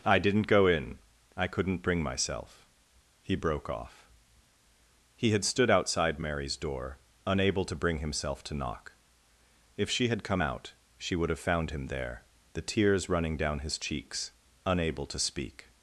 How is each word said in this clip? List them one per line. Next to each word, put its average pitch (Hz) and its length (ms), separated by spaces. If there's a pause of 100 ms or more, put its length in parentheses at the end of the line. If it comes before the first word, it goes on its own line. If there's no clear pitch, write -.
"I 101 120
didn't 101 300
go 101 180
in, 73 320 (400)
I 92 100
couldn't 90 360
bring 87 180
myself," 64 640 (560)
he 98 140
broke 78 340
off. - 400 (1040)
He 120 140
had 104 160
stood 120 240
outside 82 500
Mary's 73 380
door 67 400 (300)
unable 98 360
to 90 120
bring 80 240
himself 73 440
to - 120
knock; 64 380 (840)
if - 140
she 123 160
had 113 160
come 92 180
out 69 340 (240)
she - 200
would 82 120
have 78 100
found 82 320
him 67 180
there, 64 340 (300)
the 82 80
tears 101 480
running 82 280
down 76 220
his 73 180
cheeks, - 540 (340)
unable 82 400
to - 140
speak. - 500 (140)